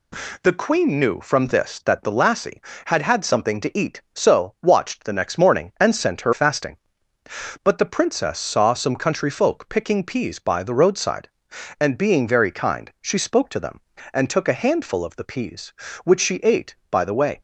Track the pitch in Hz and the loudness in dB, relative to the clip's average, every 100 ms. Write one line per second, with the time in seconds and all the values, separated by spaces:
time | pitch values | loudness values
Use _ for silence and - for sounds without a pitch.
0 | _ - - - 185 180 - 330 330 143 | _ -14 -14 0 0 0 -2 0 2 2
1 | 127 - - 135 131 110 - - - 98 | 2 0 0 2 4 0 0 -4 -2 0
2 | 110 104 185 233 - - - - - 165 | 0 2 2 0 -8 -16 -20 -18 -2 -2
3 | 147 240 - 120 110 107 - 214 160 - | 2 -2 2 0 0 -4 -4 -2 -4 -6
4 | _ - - 117 92 _ 165 123 - - | _ 2 4 4 2 _ 4 4 4 -10
5 | - 98 90 - 185 104 82 _ 220 220 | -6 -4 -4 4 4 4 -2 _ 2 2
6 | 104 87 120 - 147 - - 65 _ _ | -2 -2 -2 2 2 0 -10 -14 _ _
7 | _ _ - - - - - 196 185 - | _ _ -18 -14 -14 -2 -2 0 -2 0
8 | 339 - 78 - - 120 107 120 135 127 | -2 -2 -6 -6 -4 2 2 2 -2 -2
9 | 165 156 147 - 185 - - 214 214 208 | -2 -2 -6 0 -2 -2 -4 -4 -2 -4
10 | 180 254 226 85 - 87 101 123 180 196 | -2 -6 -6 -4 -2 -2 -2 2 2 2
11 | - 52 - _ _ - - - 147 123 | -6 -6 -12 _ _ -18 -18 -2 -2 0
12 | 202 165 113 120 101 - 120 64 53 _ | 2 2 4 2 2 0 -4 -4 -10 _
13 | - 196 - 226 277 101 69 - _ - | -4 -4 2 0 0 -6 -6 -12 _ -20
14 | - 131 131 190 180 123 247 339 - 90 | -6 -2 0 0 0 0 0 0 -2 -4
15 | 85 - - 131 98 80 - - - - | -4 -10 -10 -8 -8 -10 -18 -18 -16 -8
16 | - 185 - 185 220 233 - - _ 95 | 2 2 2 0 2 0 -4 -20 _ -2
17 | 90 110 143 - | 0 0 -2 -2